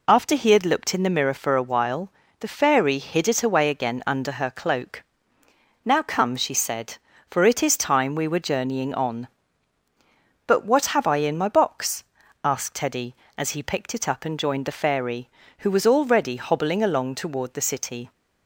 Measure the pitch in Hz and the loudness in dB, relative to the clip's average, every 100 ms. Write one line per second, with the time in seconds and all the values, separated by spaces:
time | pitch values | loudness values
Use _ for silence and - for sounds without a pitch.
0 | - 226 - 294 226 208 180 - - 185 | 6 4 4 0 6 4 4 -2 -2 -2
1 | 190 170 135 135 147 131 127 123 120 135 | 0 2 0 0 0 0 2 0 0 -2
2 | 190 _ _ _ 220 - 294 285 147 135 | -8 _ _ _ -12 0 4 4 4 0
3 | - 160 190 233 233 175 151 143 120 123 | 0 0 2 0 2 2 2 0 -4 -2
4 | - 135 131 127 131 - 170 131 - - | -2 -2 -4 -4 -6 -4 -2 -2 -4 -18
5 | _ _ _ _ _ _ _ _ 220 294 | _ _ _ _ _ _ _ _ 0 0
6 | - - 120 123 - 135 - 113 117 - | 0 -2 0 -2 -4 -4 -4 -6 -8 -16
7 | _ _ _ 180 196 247 311 - - 135 | _ _ _ 4 4 4 0 0 2 0
8 | 135 151 160 175 165 135 127 131 131 - | 2 -2 -2 -2 -2 -2 0 -4 -4 -2
9 | 127 117 123 _ _ _ _ _ _ _ | -4 -4 -12 _ _ _ _ _ _ _
10 | _ _ _ _ - - 196 269 - 294 | _ _ _ _ 0 0 4 2 2 0
11 | 208 147 147 156 196 320 - _ - - | 2 0 0 -2 2 2 2 _ -8 -8
12 | _ _ _ _ 143 131 - - 143 127 | _ _ _ _ -2 -2 -4 -4 -4 -4
13 | 120 - _ - 143 151 - - - 240 | -8 -12 _ -8 -6 -6 -6 -6 -6 -6
14 | - 135 160 156 147 139 139 - 151 139 | -4 -4 -4 -2 -2 -2 -4 -2 -2 0
15 | 123 120 127 _ - _ 202 196 226 277 | -2 -6 -10 _ -20 _ 0 2 4 4
16 | 269 226 131 123 - 160 151 185 214 143 | 4 2 2 -8 -2 0 0 0 0 0
17 | 131 135 170 135 127 - - 135 - 120 | -2 -6 -6 -6 -6 -6 -6 -4 -8 -10
18 | 120 _ _ _ | -14 _ _ _